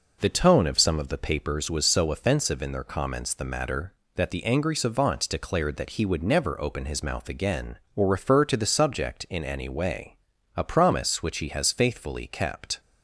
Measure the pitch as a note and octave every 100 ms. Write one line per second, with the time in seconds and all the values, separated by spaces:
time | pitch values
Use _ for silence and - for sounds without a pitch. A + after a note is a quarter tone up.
0 | _ _ G2 - F3 E3 D#2+ C2+ - D#2
1 | C2+ - - D2+ D2 D2 - D#2+ - -
2 | D#2+ D2 A#2 D3 - C2+ C#2 C2+ - -
3 | C#2 B1 A#1+ - C2 B1+ C2 C2+ F2+ _
4 | _ - F2 F2+ A2 C3+ D3+ D#3 A#2+ A2
5 | C#3 C2+ - - - F2+ D2+ C#2 D2 -
6 | G#2 E2 F2 D#3+ C3 - D2 - C#2 D2
7 | D2 B1+ - C2 G2 D#2 A#1 A#1 _ -
8 | F#2+ F#2+ - C3+ D3 A2+ G#2+ - D3+ -
9 | B1+ - - F2+ C#2 C#2 C2 C2+ F2+ C2+
10 | - _ _ _ _ - - D#3 F3+ C#2+
11 | G#1 - D#2+ - D2+ D2 C2+ - B2 A#2
12 | D2+ B1 A#1 - E2 - - - _ _